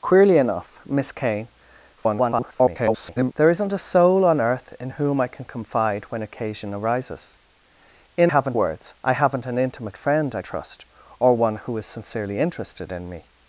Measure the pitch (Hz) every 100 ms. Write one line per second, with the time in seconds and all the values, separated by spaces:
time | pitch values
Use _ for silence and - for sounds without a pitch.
0 | - 185 202 165 120 87 - - - 139
1 | 127 - 127 104 113 _ _ - - _
2 | 110 107 123 120 123 - 127 - 113 110
3 | - - 127 - 156 175 202 196 - 180
4 | 175 190 180 151 117 127 - - 127 135
5 | 147 139 127 - 127 123 107 120 110 104
6 | - 117 107 - 110 107 101 101 113 123
7 | 127 82 - - _ _ _ _ _ _
8 | _ - 170 147 131 120 90 78 - -
9 | - 127 143 131 127 123 127 - 107 -
10 | 143 151 147 107 - 76 - - - _
11 | - - 127 120 113 107 - 113 101 -
12 | - 113 101 101 165 - 101 - 87 90
13 | 90 85 _ _